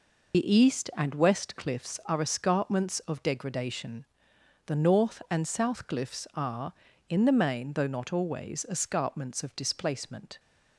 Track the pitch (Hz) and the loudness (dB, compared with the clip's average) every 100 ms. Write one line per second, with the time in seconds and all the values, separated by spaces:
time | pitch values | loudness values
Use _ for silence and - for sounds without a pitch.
0 | _ _ _ 180 - 208 262 - - - | _ _ _ 0 6 8 6 4 -8 -2
1 | 147 147 170 196 - - 151 123 - - | -4 4 4 4 -4 -6 -4 -4 -6 -12
2 | - 160 156 - 190 185 202 196 190 - | -4 -2 -2 0 2 2 2 0 0 -6
3 | - 147 156 131 139 127 123 - 127 117 | -6 -4 -2 -2 -4 -4 -6 -8 -10 -12
4 | - _ _ _ _ _ - 151 160 190 | -14 _ _ _ _ _ -4 2 6 6
5 | 220 - - 165 160 - 233 233 - 131 | 4 -2 -4 -2 -2 -2 -2 -2 -6 -4
6 | 120 - - - 135 117 147 _ _ _ | -4 -8 -10 -6 -4 -4 -8 _ _ _
7 | _ 170 247 262 156 123 131 147 139 131 | _ 2 4 6 4 0 -4 -2 -2 -2
8 | 123 175 180 147 - 151 - 180 - 175 | -2 -2 -2 -4 -6 -8 -6 -6 -2 -2
9 | 135 - 131 - 143 - 139 - 165 135 | -2 -4 -8 -8 -10 -6 -6 -2 -2 -4
10 | - 113 101 - _ _ _ | -8 -12 -14 -20 _ _ _